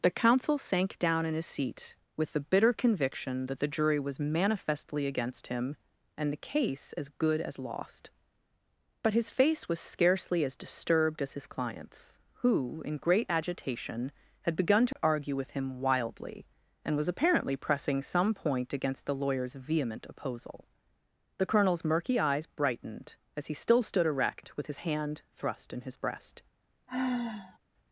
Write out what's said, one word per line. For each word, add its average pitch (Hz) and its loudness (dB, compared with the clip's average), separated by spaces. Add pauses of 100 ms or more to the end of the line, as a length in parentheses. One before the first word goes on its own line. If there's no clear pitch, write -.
The 180 4
counsel 262 4
sank 185 -2
down 165 2
in 160 -2
his 160 -2
seat - -6 (200)
with 156 -2
the 147 0
bitter 202 4
conviction 135 0
that 131 -4
the 147 0
jury 151 2
was 139 -4
manifestly 151 0
against 127 -4
him, 127 -2 (420)
and 147 0
the - -12
case 214 -2
as 143 -6
good 156 0
as - -6
lost. - -8 (960)
But 214 2
his 226 0
face 302 2
was 170 0
scarcely 175 2
as 135 -4
disturbed 160 0
as 139 -4
his - -10
client's, - -8 (220)
who, 156 2
in 151 -4
great 185 2
agitation, 139 -4 (300)
had 165 -2
begun 202 4
to - -6
argue 151 2
with 135 -4
him 131 -4
wildly, 127 -2 (380)
and 151 0
was 151 2
apparently 202 2
pressing 139 0
some 196 2
point 131 -2
against 135 -4
the 143 -2
lawyer's 135 -2
vehement 131 -2
opposal. - -8 (720)
The 190 2
Colonel's 190 4
murky 170 2
eyes 151 0
brightened 123 -4 (220)
as 147 -8
he 151 -4
still 233 4
stood 175 2
erect 131 -2
with 143 -6
his 143 -8
hand 151 -4 (120)
thrust - -4
in 123 -6
his - -10
breast. - -6 (1500)